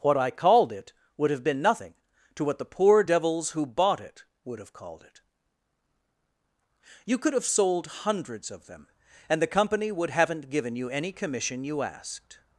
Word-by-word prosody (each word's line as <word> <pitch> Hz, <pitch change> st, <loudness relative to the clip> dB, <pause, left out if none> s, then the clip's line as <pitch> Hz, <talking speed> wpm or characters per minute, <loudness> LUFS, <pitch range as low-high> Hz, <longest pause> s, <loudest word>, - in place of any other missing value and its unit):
'What 145 Hz, -1 st, +3 dB
I 130 Hz, -1 st, 0 dB
called 195 Hz, -, +5 dB
it 95 Hz, -, -14 dB, 0.2 s
would 150 Hz, 0 st, +1 dB
have 140 Hz, -4 st, -4 dB
been 140 Hz, -2 st, -1 dB
nothing 220 Hz, +5 st, +1 dB, 0.4 s
to 155 Hz, -, -4 dB
what 145 Hz, -1 st, -2 dB
the -, -, -8 dB
poor 210 Hz, +3 st, +6 dB
devils 165 Hz, -3 st, 0 dB
who 155 Hz, -2 st, -3 dB
bought 180 Hz, -, +1 dB
it 395 Hz, 0 st, -19 dB, 0.2 s
would -, -, -11 dB
have -, -, -18 dB
called -, -, -16 dB
it.' -, -, -28 dB, 1.8 s
'You 255 Hz, +2 st, 0 dB
could 310 Hz, +3 st, -1 dB
have 240 Hz, -2 st, 0 dB
sold 180 Hz, -7 st, +2 dB
hundreds 160 Hz, -, -5 dB
of -, -, -17 dB
them, -, -, -20 dB, 0.4 s
and 160 Hz, +1 st, 0 dB
the 165 Hz, -, +3 dB
company 215 Hz, +1 st, 0 dB
would 170 Hz, -4 st, -3 dB
haven't 160 Hz, -4 st, 0 dB
given 125 Hz, -5 st, -3 dB
you 125 Hz, 0 st, -6 dB
any 145 Hz, +8 st, -4 dB
commission 135 Hz, -9 st, -5 dB
you 145 Hz, 0 st, -4 dB
asked. -, -, -10 dB
165 Hz, 180 wpm, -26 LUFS, 145-205 Hz, 1.8 s, poor